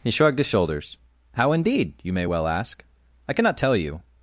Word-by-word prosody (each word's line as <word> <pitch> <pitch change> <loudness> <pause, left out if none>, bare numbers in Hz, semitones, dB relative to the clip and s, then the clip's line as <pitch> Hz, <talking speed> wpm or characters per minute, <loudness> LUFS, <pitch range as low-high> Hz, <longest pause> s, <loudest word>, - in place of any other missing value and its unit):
He 120 - 0
shrugged 150 +4 +4
his 145 - +2
shoulders. 80 -7 -1 0.4
"How 140 - +3
indeed, 165 - +1
you 90 - -6
may 90 -1 -1
well 85 -2 -1
ask! 80 -5 -4 0.4
I - - -1
cannot - - +2
tell - - +2
you. 75 +2 -3
90 Hz, 200 wpm, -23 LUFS, -, 0.4 s, shrugged